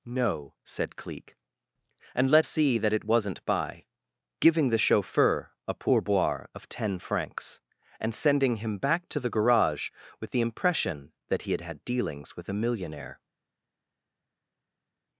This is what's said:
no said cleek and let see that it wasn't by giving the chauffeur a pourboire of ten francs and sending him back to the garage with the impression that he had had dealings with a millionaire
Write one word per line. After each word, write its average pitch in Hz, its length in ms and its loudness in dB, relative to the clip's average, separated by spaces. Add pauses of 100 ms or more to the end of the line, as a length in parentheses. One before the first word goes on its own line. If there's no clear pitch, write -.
no 107 600 -2
said - 320 -4
cleek - 400 -10 (760)
and 131 160 2
let 156 160 6
see 147 360 2
that 104 160 2
it 104 100 0
wasn't 101 420 0
by 80 400 -2 (540)
giving 156 300 4
the 113 80 2
chauffeur 104 720 2 (160)
a 107 80 -4
pourboire 90 800 0
of - 140 -14
ten 101 300 -2
francs - 640 -6 (380)
and 113 160 -4
sending 135 420 2
him 104 200 -4
back 147 320 -2
to - 100 -4
the 123 100 -2
garage 107 600 2 (300)
with 110 120 -8
the 123 100 0
impression 113 680 -2 (180)
that 95 140 0
he 101 80 -4
had 85 100 0
had 85 240 -12
dealings 85 520 -4
with 87 120 -10
a 98 40 -4
millionaire 87 680 -4 (2000)